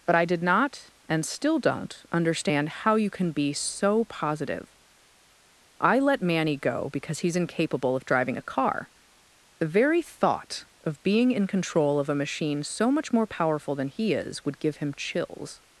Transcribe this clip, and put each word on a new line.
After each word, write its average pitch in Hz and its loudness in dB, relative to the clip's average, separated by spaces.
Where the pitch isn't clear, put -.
But 175 4
I 170 4
did 170 -2
not 202 2
and 160 0
still 311 0
don't - -2
understand 160 0
how - 0
you 214 2
can 175 -2
be 143 -2
so 208 0
positive." 151 -6
"I 175 4
let 180 2
Manny 160 2
go 135 -2
because 143 -6
he's 170 0
incapable 151 0
of 131 -4
driving 127 0
a - -8
car. - -2
The 165 0
very 269 2
thought - -2
of 156 -6
being 226 4
in 202 2
control 151 0
of 143 -2
a 147 0
machine 143 -2
so 226 0
much 294 0
more 226 2
powerful 156 0
than 139 -4
he 214 -2
is - -4
would 143 -4
give 151 -2
him 147 -4
chills. - -8